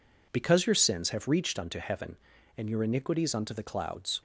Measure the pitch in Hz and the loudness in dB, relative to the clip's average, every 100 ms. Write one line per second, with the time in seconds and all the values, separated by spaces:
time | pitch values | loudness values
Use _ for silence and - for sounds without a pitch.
0 | _ _ _ 127 - 175 202 208 - 90 | _ _ _ -4 4 4 6 4 4 2
1 | 87 110 - 165 - - 85 85 - 101 | -2 -2 2 2 2 -4 -4 -8 -4 -4
2 | 87 - _ - _ - 107 110 110 127 | -4 -12 _ -20 _ -8 -2 0 2 0
3 | 131 165 160 110 107 107 - 101 82 82 | 0 0 0 -2 -4 -6 -4 -4 -4 -6
4 | - - | -6 -6